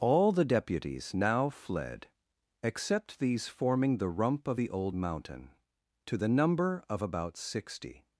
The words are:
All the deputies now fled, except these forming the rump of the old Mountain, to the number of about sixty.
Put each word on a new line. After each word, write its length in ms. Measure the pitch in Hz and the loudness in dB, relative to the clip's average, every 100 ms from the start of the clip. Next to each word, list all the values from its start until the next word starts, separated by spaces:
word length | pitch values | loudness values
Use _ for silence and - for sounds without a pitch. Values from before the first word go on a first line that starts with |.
All 300 | 110 156 208 | 6 6 6
the 140 | 180 | 4
deputies 680 | 143 117 - 82 71 65 - | 4 2 2 -2 -2 -6 -4
now 380 | 95 101 120 139 | 0 2 2 0
fled, 560 | - - 87 64 58 - _ _ _ _ _ | -4 -4 -4 -4 -10 -14 _ _ _ _ _
except 560 | 117 - - 202 - - | -4 -4 -2 -2 -2 -2
these 300 | 131 120 - | 0 0 -4
forming 500 | - 127 127 135 120 | -2 0 2 2 2
the 100 | 95 | 0
rump 400 | 85 113 143 143 | 0 0 0 -2
of 100 | |
the 140 | 120 120 | -2 -2
old 260 | 95 95 | -2 -2
Mountain, 580 | 92 90 78 - 64 65 _ _ _ _ _ - | -2 -2 -4 -8 -14 -14 _ _ _ _ _ -6
to 120 | 110 | -2
the 100 | 110 | 2
number 560 | 127 156 170 180 180 - | 4 4 2 0 -2 -4
of 120 | 104 | -4
about 360 | 101 85 85 - | -2 -2 -4 -8
sixty. 680 | - 110 - - 62 - _ | -6 -6 -8 -12 -14 -14 _